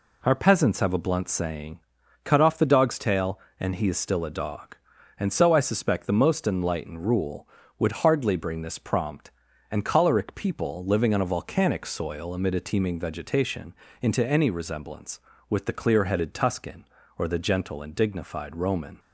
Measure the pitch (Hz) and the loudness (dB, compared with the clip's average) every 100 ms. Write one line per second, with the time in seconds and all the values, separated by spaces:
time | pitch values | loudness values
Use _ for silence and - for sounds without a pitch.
0 | _ _ 135 131 190 190 131 - 95 90 | _ _ 0 4 4 6 4 2 0 0
1 | 90 90 92 - 82 76 76 80 _ _ | 0 -2 -2 -4 -4 -6 -10 -14 _ _
2 | _ _ - 143 156 - 143 135 131 - | _ _ 0 4 4 4 4 4 4 0
3 | 113 98 92 98 - _ 95 92 101 85 | -2 0 0 -6 -14 _ -4 0 0 0
4 | - 90 80 76 76 76 - - _ _ | -2 -2 -2 -6 -8 -8 -16 -20 _ _
5 | - _ 101 - 175 160 - - - 90 | -20 _ -4 4 4 4 2 -4 -2 -2
6 | - 104 135 - 107 92 90 85 - 82 | 0 4 4 2 -2 0 0 -2 -6 -6
7 | 95 117 73 73 - - _ _ 107 - | 0 0 0 -8 -16 -20 _ _ -2 2
8 | 165 160 117 90 82 80 80 - - 95 | 2 4 2 0 -2 -6 -8 -10 -2 -2
9 | 76 73 - _ _ _ _ 104 - 156 | -2 -10 -20 _ _ _ _ -4 2 4
10 | 175 113 - - 196 - 76 82 92 107 | 4 2 0 -6 -6 -4 -6 -4 0 2
11 | 117 104 92 87 - - 190 87 - - | 4 2 2 -2 -2 0 2 0 -6 -6
12 | 78 76 85 90 95 90 - 104 92 85 | -6 -6 -6 -2 0 0 -2 0 0 -2
13 | 82 78 - 139 123 - 82 - - - | -4 -6 -4 -2 -2 -6 -12 -18 -20 -2
14 | 117 117 120 151 143 85 80 76 80 73 | 0 0 0 2 0 -2 -6 -8 -8 -14
15 | - - _ _ _ 101 - - 120 110 | -14 -18 _ _ _ -2 -2 -2 2 4
16 | 92 90 80 - 123 - - - - _ | 4 0 -2 0 -2 -2 -12 -16 -20 _
17 | _ - 85 85 95 95 - 73 73 78 | _ -6 -2 -2 0 0 -2 -10 -8 -2
18 | 110 95 80 78 73 78 92 92 69 - | -2 -2 -8 -10 -8 -4 -2 -2 -4 -16
19 | _ | _